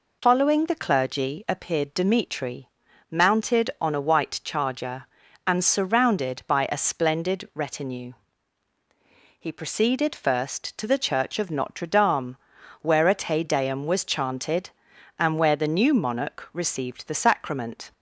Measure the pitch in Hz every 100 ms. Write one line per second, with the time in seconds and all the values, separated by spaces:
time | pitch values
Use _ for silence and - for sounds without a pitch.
0 | _ _ 240 254 285 302 320 320 - 139
1 | 131 - 131 156 - 185 - 160 143 -
2 | 185 233 - - 127 131 131 _ _ _
3 | _ 165 180 220 - 233 226 - 160 147
4 | 139 156 - - - 156 135 127 127 127
5 | - _ _ _ - 180 180 - 190 226
6 | 254 190 131 127 - 143 135 - - -
7 | 160 156 170 190 - - 143 - 139 123
8 | 123 123 _ _ _ _ _ _ _ _
9 | _ _ _ _ 165 - 156 - 226 254
10 | 294 - 151 123 139 - - - 214 262
11 | - 135 135 - 190 147 - - 165 208
12 | 202 147 123 127 _ - - - 156 156
13 | 165 202 - 160 156 143 135 135 147 190
14 | - - 131 131 - 170 - _ _ -
15 | - - 165 156 156 147 151 165 269 262
16 | 131 120 143 - - 165 170 - 127 -
17 | - 151 233 - - 139 117 110 - _